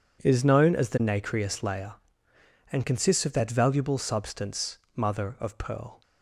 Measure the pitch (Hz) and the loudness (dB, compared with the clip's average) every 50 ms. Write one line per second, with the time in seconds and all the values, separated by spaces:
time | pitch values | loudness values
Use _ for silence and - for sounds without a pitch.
0 | _ _ _ _ - 139 131 120 131 143 135 139 151 170 175 - 131 - - 123 | _ _ _ _ 2 2 2 4 6 6 6 8 6 6 4 2 0 0 0 0
1 | 117 107 104 101 - - - 110 104 98 - - - 101 95 95 95 98 - _ | 0 0 0 -2 -4 -4 -4 -4 -4 -4 -6 -4 -4 -4 -4 -4 -8 -12 -14 _
2 | _ _ _ _ _ _ _ _ _ _ _ _ _ _ - 139 120 - 131 117 | _ _ _ _ _ _ _ _ _ _ _ _ _ _ -4 -4 -2 -2 -2 0
3 | - - 185 - - 151 - 139 113 107 117 123 120 135 135 143 131 143 139 131 | 2 2 2 2 -2 -2 -2 -2 -2 0 2 2 2 4 2 0 0 -2 -4 -4
4 | - - - 107 98 - - - 104 101 98 - - - - _ _ _ _ - | -2 -4 -4 -4 -4 -8 -10 -8 -8 -8 -6 -6 -8 -8 -10 _ _ _ _ -2
5 | 110 104 101 110 101 98 - - - 104 - _ - - 110 - - 113 - _ | -2 -2 0 -2 -4 -6 -6 -8 -8 -8 -8 _ -8 -8 -8 -10 -10 -14 -18 _
6 | _ _ _ _ | _ _ _ _